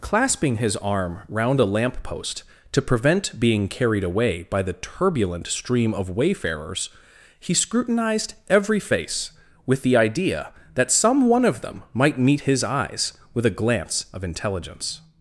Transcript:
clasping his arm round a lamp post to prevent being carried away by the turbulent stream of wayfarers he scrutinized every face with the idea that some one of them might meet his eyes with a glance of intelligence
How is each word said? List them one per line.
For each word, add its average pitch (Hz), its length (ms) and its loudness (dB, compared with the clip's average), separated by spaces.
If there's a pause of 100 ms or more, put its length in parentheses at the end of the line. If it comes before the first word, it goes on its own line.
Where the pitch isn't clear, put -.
clasping 202 560 0
his 107 200 0
arm 95 500 -2
round 117 320 0
a 120 60 6
lamp 110 380 -2
post - 400 -8 (280)
to 139 120 0
prevent 143 560 0
being 110 280 2
carried 110 360 0
away 90 400 -2
by 98 180 -4
the 92 140 -4
turbulent 101 720 -2
stream 117 480 0
of 92 160 -4
wayfarers 90 800 -4 (480)
he - 160 -4
scrutinized 226 800 -2 (120)
every 202 320 2
face - 520 -4 (340)
with 131 160 2
the 123 160 4
idea 113 560 0 (220)
that 127 160 0
some 254 360 4
one 240 180 4
of 143 160 2
them - 220 -12 (120)
might 135 240 4
meet 139 220 4
his 135 220 0
eyes 113 560 -4 (140)
with 120 140 0
a 107 40 6
glance 104 600 -2
of 98 100 -10
intelligence - 760 -8 (200)